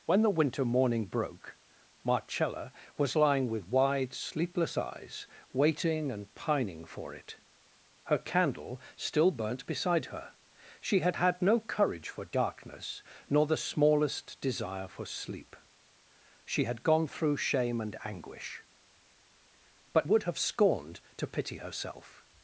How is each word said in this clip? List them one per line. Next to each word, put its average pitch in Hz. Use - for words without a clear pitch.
When 196
the 220
winter 147
morning 120
broke, 90
Marcella 120
was 143
lying 143
with 110
wide 131
sleepless -
eyes, -
waiting 156
and 104
pining 101
for 76
it. -
Her 151
candle 127
still -
burnt 123
beside 165
her; -
she 190
had 175
had 175
no 214
courage 98
for 101
darkness, -
nor 147
the 147
smallest 151
desire 95
for -
sleep. -
She -
had 120
gone 160
through 147
shame 120
and 107
anguish. -
But 156
would 185
have 170
scorned 90
to -
pity -
herself. -